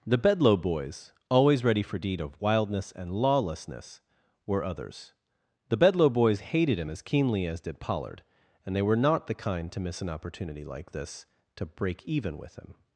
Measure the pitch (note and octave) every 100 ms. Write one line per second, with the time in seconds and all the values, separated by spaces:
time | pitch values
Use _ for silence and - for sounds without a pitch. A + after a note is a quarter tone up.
0 | - A#2+ G3+ G3 C3 G2 F2 D#2 C#2 -
1 | - _ _ B2+ C#3+ C#3 A#2+ G#2+ G2 F#2+
2 | G2 F2+ D2+ D2 G#2 A2 G#2 G2+ - -
3 | F2+ G2 C3+ C#3 F#2 D#2 - A#1+ - -
4 | _ _ _ _ - G2 D#2+ D#2+ G#1 -
5 | - _ _ _ _ _ _ A2 F3+ F3+
6 | D3+ A#2+ A#2 G2+ - D#3+ D#3+ F#2 D#2 D#2+
7 | - C#3+ C3+ G#2 F2 E2 - D2 - F2
8 | A#1 G1+ _ _ _ _ - F#2+ G2+ A2
9 | C#3 D#3+ - A2 A2 F2 E2+ - F2+ -
10 | F#2 D#2+ F2 - E2+ D2 D2 C2+ E2+ D#2
11 | C#2+ - - _ _ - E2+ - F#2+ F2
12 | - D3+ G2+ D2 - - F#2 - _